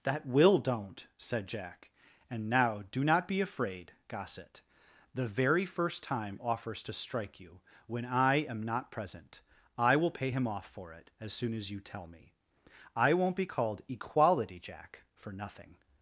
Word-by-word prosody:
"That 140 +2 -2
will 155 +9 +8
don't," 110 - -4
said - - -4
Jack, - - -10 0.4
"and 110 -3 -6
now 115 -4 +3
do 130 +2 -1
not 165 +4 +4
be 195 0 0
afraid, 100 - -4 0.2
Gossett; - - -9 0.5
the 130 0 -2
very 135 - +3
first 175 -2 -3
time 105 -7 -5
offers 115 -3 -4
to - - -8
strike - - -4
you 90 0 -20 0.3
when 120 +1 -5
I 130 +2 +4
am 125 -8 -1
not 115 +1 -4
present, - - -11 0.4
I 120 +2 +6
will 170 +3 +3
pay 130 -4 -4
him 130 0 0
off 100 -4 -6
for 90 -5 -14
it 80 0 -20
as 110 -2 -7
soon 120 -1 -2
as 105 -3 -6
you 100 -1 -8
tell 100 -2 -12
me. 85 -1 -23 0.6
I 135 +7 +5
won't 185 +1 +2
be 190 - 0
called 110 - -2
Equality 145 - +3
Jack - - -15
for 105 - -14
nothing." 100 +1 -13
120 Hz, 170 wpm, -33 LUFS, 105-145 Hz, 0.6 s, will